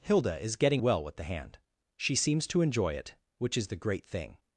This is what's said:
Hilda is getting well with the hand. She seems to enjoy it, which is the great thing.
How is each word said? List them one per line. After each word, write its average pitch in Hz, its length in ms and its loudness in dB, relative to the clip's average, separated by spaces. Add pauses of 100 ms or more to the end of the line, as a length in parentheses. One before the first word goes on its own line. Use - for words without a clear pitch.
Hilda 117 360 2
is 110 160 -4
getting 139 260 2
well 117 260 2
with 73 140 -8
the 80 80 -10
hand. 76 340 -8 (380)
She - 180 -2
seems 151 340 0
to 175 120 2
enjoy 117 320 2
it, 71 220 -8 (240)
which 123 180 -2
is 113 120 -2
the 101 80 -6
great 98 280 -2
thing. 76 340 -8 (180)